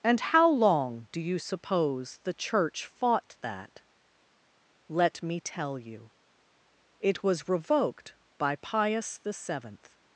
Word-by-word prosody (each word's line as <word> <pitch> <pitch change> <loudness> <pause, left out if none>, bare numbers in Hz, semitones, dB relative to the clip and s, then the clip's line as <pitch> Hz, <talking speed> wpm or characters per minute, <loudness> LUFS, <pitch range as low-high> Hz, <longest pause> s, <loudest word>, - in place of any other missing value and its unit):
And 235 +1 +5
how 325 +6 +7
long 150 - +3
do 165 - -5
you 180 +2 -2
suppose 160 -8 -2
the 180 - -3
church 180 -2 0
fought 240 -3 0
that? - - -10 1.1
Let 170 +1 +2
me 170 0 -4
tell 145 -4 -6
you. 115 -2 -15 0.9
It 195 -1 +1
was 185 -5 0
revoked 185 - 0 0.2
by 145 -1 +1
Pius 220 +5 -1
the 210 - -5
Seventh. 115 - -9
175 Hz, 125 wpm, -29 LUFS, 140-210 Hz, 1.1 s, how